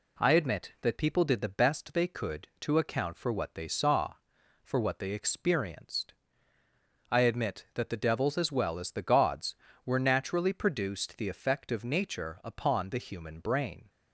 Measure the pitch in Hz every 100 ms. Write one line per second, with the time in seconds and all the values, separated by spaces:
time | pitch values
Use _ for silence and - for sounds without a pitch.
0 | _ - 127 165 147 107 - _ 120 -
1 | 151 - 143 117 101 - 127 151 - 175
2 | 175 - 92 78 - _ - 151 156 131
3 | 90 - 127 104 78 - 80 - 147 135
4 | 76 - _ _ _ _ _ 127 107 -
5 | 95 101 - - 175 165 98 76 - -
6 | - _ _ _ _ _ _ _ _ _
7 | _ 120 123 117 110 - - - 113 113
8 | 117 117 143 175 165 135 92 85 90 -
9 | 95 127 101 73 - - - - - 131
10 | 131 131 - 175 180 196 202 131 98 98
11 | - - 101 - - 143 - 113 117 156
12 | 202 - 80 92 110 - 147 113 92 123
13 | - 90 80 80 104 135 123 73 - _
14 | _